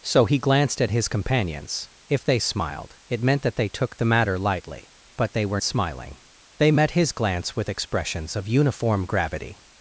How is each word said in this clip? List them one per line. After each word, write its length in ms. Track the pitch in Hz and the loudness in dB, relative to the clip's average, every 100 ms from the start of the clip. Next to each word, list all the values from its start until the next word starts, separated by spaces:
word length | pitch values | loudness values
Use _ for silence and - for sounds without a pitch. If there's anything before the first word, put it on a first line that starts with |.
So 240 | - 139 | 4 4
he 140 | 110 135 | 4 2
glanced 420 | 135 135 143 - | 4 4 2 0
at 100 | 117 | 0
his 160 | 113 - | 0 0
companions. 800 | 107 - 131 90 73 - - - - - | -2 0 0 0 -4 -8 -10 -10 -20 -4
If 140 | 139 | -2
they 160 | - 123 | 0 0
smiled, 560 | - 107 85 143 - - _ | 0 -2 -4 -6 -12 -18 _
it 160 | 117 | -2
meant 200 | 123 139 | 0 2
that 120 | 123 | 0
they 140 | - 107 | -2 -4
took 280 | - 127 - | -2 -6 0
the 80 | |
matter 320 | 113 113 107 92 | 2 4 2 0
lightly. 540 | 101 92 - 71 - - - | 0 -2 -6 -16 -16 -20 -16
But 180 | - 113 | -4 -2
they 120 | 113 | 0
were 160 | 104 101 | 0 -2
smiling; 560 | - 123 87 64 69 69 - - - - | -2 -2 -2 -6 -14 -16 -20 -20 -20 2
they 120 | 151 | 4
met 220 | 151 151 | 4 4
his 200 | 175 165 | 2 0
glance 440 | - 110 90 - - | 0 -2 0 -4 -4
with 140 | 104 | -4
expressions 680 | 98 - 98 78 - 78 107 | -6 -4 -4 -2 -6 -6 -6
of 120 | 98 | 0
uniform 580 | 123 147 - 117 104 90 | 2 2 2 0 0 0
gravity. 520 | 101 80 80 - - - - | 0 -2 -4 -10 -16 -20 -20